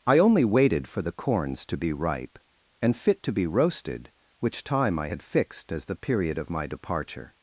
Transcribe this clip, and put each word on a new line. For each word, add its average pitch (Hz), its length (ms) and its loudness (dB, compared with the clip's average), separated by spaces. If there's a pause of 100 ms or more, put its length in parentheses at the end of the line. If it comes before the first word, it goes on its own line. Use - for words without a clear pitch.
I 135 100 6
only 196 260 6
waited 104 440 4
for - 140 -6
the 82 100 -2
corns 78 560 -2
to 87 100 -4
be 78 160 -2
ripe, 71 460 -4 (420)
and 117 140 2
fit - 280 0
to - 80 -2
be 98 140 0
roasted, 80 680 -2 (280)
which - 240 -4
time 131 340 0
I 76 120 -4
had 80 140 -8
fixed - 520 -4
as 78 120 -6
the 92 120 -6
period 87 420 -2
of 73 100 -8
my 80 180 -4
departure. 69 760 -8